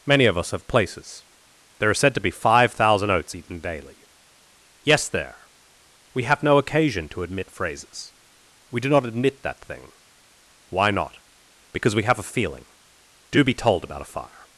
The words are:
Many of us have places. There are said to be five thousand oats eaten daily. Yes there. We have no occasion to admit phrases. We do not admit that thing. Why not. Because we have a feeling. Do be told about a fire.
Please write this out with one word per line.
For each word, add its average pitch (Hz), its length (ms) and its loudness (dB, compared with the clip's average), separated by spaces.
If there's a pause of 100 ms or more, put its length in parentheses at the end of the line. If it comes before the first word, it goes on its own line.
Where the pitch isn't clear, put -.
Many 139 200 4
of 92 120 4
us - 140 -4
have 92 160 -8
places. - 580 -4 (520)
There 107 120 2
are 101 100 0
said 139 160 2
to 107 60 -2
be 95 100 -2
five 120 400 4
thousand 104 400 2
oats 90 240 -2
eaten 87 260 -14
daily. 80 460 -12 (760)
Yes 147 260 2
there. 71 280 -6 (760)
We 127 100 -4
have 139 180 0
no 147 160 4
occasion 135 520 0
to 90 140 -8
admit 92 280 -8
phrases. - 600 -10 (580)
We 123 80 -6
do 127 100 -4
not 139 160 4
admit 120 380 -2
that - 220 -10
thing. 65 260 -16 (760)
Why 98 220 2
not. 90 280 -4 (540)
Because 104 240 0
we 107 80 0
have 120 140 2
a - 140 -12
feeling. 73 320 -6 (640)
Do 139 120 4
be 127 100 2
told 95 300 0
about 71 180 -12
a - 80 -14
fire. - 360 -14 (120)